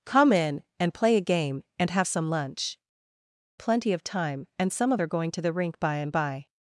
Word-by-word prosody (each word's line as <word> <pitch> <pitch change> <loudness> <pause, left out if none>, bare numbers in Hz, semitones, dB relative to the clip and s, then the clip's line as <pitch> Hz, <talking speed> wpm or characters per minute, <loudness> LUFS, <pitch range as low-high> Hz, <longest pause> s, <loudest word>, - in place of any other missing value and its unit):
"Come 275 0 +7
in 155 -5 +1 0.2
and 175 -2 +1
play 225 +3 +4
a 210 - +4
game, 160 -7 0
and 180 0 +2
have 185 -1 +2
some 165 -3 -1
lunch. 160 - -3 0.8
Plenty 225 -2 +1
of 170 -3 -3
time, 160 -6 -4
and 185 0 +1
some 245 +6 +2
of 250 - +1
are 170 - +1
going 165 0 -2
to 175 - -6
the 170 -1 +1
rink 175 -1 -3
by 155 -2 0
and 150 0 -4
by. 145 -4 -2
170 Hz, 215 wpm, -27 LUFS, 155-190 Hz, 0.8 s, Come